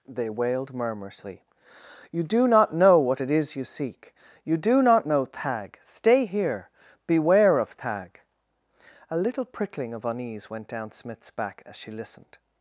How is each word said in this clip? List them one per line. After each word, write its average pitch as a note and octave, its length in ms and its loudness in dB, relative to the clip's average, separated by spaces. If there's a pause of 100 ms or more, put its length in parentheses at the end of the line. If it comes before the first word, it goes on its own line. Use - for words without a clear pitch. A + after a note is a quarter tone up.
they A#2 220 -6
wailed B2 440 -4
murmurously. G#2 680 -8 (680)
"You E3 120 -2
do A3+ 240 2
not A3 260 4
know F3 260 8
what C3 220 0
it C3 100 -4
is D3+ 260 0
you C3 100 -8
seek! - 500 -8 (280)
You D#3+ 140 -2
do A#3 240 2
not A#3 260 4
know C#3+ 180 2
Thag! A#2 560 -8
Stay B3 440 2
here! E3+ 440 -4 (380)
Beware E3+ 520 4
of G#2+ 120 -2
Thag!" G2+ 500 -10 (880)
A E3 80 -4
little A#3+ 280 -2
prickling C#3+ 480 -8
of A2+ 120 -10
unease A#2 440 -6
went A2 180 -12
down A2 240 -10
Smith's - 400 -14
back G#2 340 -8
as - 120 -16
she - 140 -12
listened. - 460 -12 (240)